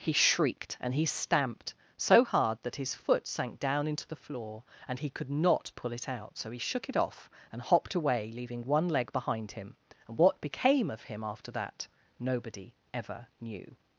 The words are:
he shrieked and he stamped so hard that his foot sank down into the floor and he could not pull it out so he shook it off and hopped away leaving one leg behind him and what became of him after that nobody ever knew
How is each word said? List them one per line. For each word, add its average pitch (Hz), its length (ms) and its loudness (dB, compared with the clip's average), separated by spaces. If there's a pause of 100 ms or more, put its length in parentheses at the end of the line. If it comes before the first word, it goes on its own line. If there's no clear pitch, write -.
he 160 120 -2
shrieked - 680 2
and 127 140 -2
he 156 100 2
stamped - 680 -2 (200)
so 233 280 8
hard 123 400 2
that 123 140 -6
his 135 180 -4
foot - 340 0
sank 120 320 -4
down 143 260 0
into 151 220 -4
the 147 80 -8
floor 113 480 -10 (240)
and 127 120 -4
he 143 100 -4
could 131 200 -8
not 156 460 2
pull 120 160 -6
it 117 160 -8
out 110 300 -8
so - 120 -8
he 120 80 -6
shook - 300 -4
it - 80 -6
off - 320 0 (240)
and 120 100 -8
hopped - 320 4
away 123 400 2
leaving 120 300 -6
one 151 240 2
leg 135 240 0
behind 113 400 -2
him 101 220 -10 (340)
and 117 100 -8
what 180 220 4
became 254 500 2
of 110 140 -6
him 110 180 -6
after 107 300 -6
that - 360 -6 (300)
nobody 120 540 -4 (220)
ever 117 340 -8 (140)
knew 113 340 -10 (240)